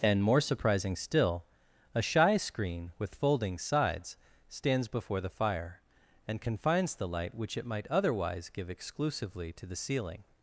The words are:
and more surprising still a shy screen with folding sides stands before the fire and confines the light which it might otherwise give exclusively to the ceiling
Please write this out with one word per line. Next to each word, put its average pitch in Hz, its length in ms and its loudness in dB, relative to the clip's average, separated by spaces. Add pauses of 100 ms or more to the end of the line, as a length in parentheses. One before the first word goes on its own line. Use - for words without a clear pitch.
and 101 220 4
more 120 180 6
surprising 101 540 2
still 90 500 0 (480)
a 117 80 2
shy 165 380 4
screen 85 600 -4
with 104 160 -4
folding 110 440 0
sides 87 580 -2 (300)
stands 131 400 0
before 107 320 -2
the 92 100 -2
fire 85 520 -2 (460)
and 107 140 -2
confines 160 540 0
the 95 140 -4
light 85 260 -4
which 110 220 -6
it - 100 -6
might 107 240 -4
otherwise 101 580 0
give 92 220 -8
exclusively 92 840 -6
to - 140 -14
the 90 100 -8
ceiling 107 460 -4 (200)